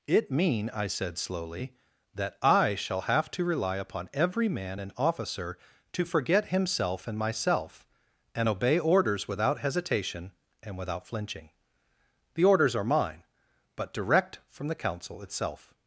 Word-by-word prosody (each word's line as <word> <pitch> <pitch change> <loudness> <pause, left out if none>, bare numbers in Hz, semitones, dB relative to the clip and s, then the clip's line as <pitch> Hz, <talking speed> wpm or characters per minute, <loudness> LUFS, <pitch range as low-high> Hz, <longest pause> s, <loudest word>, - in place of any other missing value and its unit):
"It 220 - +3
mean," 130 - +2
I 105 -1 -2
said 90 -3 -3
slowly, 90 +10 -5 0.4
"that - - -4
I 100 - +6
shall 95 -1 -3
have 155 +10 +1
to 175 - -2
rely 95 - 0
upon 95 -2 -7
every 180 +10 +2
man 95 - -5
and 100 0 -8
officer - - -2 0.3
to 180 - 0
forget 175 +5 +2
himself 180 - 0
and 110 -2 -5
myself, 110 0 -1 0.5
and 115 -1 +1
obey 120 - +3
orders 160 - +3
without 110 +8 +1
hesitation 105 - -2 0.3
and 100 -4 -9
without 90 -1 -5
flinching. 105 -8 -7 0.8
The 165 - +3
orders 165 - +7
are 100 - 0
mine, 85 -7 0 0.5
but - - -6
direct - - +2
from 145 - -8
the 165 - -1
Council 90 - -6
itself." - - -6
110 Hz, 145 wpm, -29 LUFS, -, 0.8 s, orders